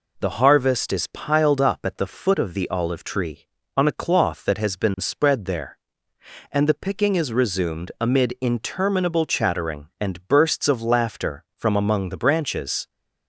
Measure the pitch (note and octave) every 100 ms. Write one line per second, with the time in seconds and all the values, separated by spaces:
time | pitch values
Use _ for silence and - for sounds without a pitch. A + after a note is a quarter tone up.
0 | _ - G2 - C3 D3 C3 B2 - F#2+
1 | - - - D#3 D3+ C#3 C3+ - F#2+ -
2 | F#2+ - - F#3+ G#2 F2 F2+ F#2 E2+ E2+
3 | - G2+ E2+ C#2+ _ _ _ - D3 -
4 | - F3+ G2 D2 - G2 G#2+ F#2+ G#2+ G2
5 | - - C#3+ C3+ F#2+ E2+ C2+ - _ _
6 | _ _ - - - C#3+ D3 C#3+ F#3+ G3
7 | G3+ F#3 C#3+ A#2 A#2+ F#2 E2+ D#2+ F2 -
8 | A#2 C3 B2+ - B2+ A#2+ - - G3 G3
9 | F3+ E3 D#3+ - G#2+ F2 E2 D2 D2+ _
10 | G2+ F2 _ C#3+ D#3+ - - B2 A2+ A#2+
11 | A2+ - E2+ C#2+ _ _ A2+ G#2 G2+ G#2
12 | F#2 E2+ B2 D#3+ D3 E2 C#2 - - _
13 | _ _